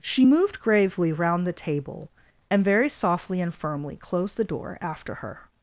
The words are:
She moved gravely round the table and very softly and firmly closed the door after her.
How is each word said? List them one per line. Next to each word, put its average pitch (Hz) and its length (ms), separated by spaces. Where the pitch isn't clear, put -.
She - 240
moved 320 380
gravely 190 500
round 170 340
the 180 80
table - 560
and 196 140
very 214 260
softly 180 500
and 175 140
firmly 147 420
closed 180 420
the 226 80
door - 380
after 156 340
her. - 280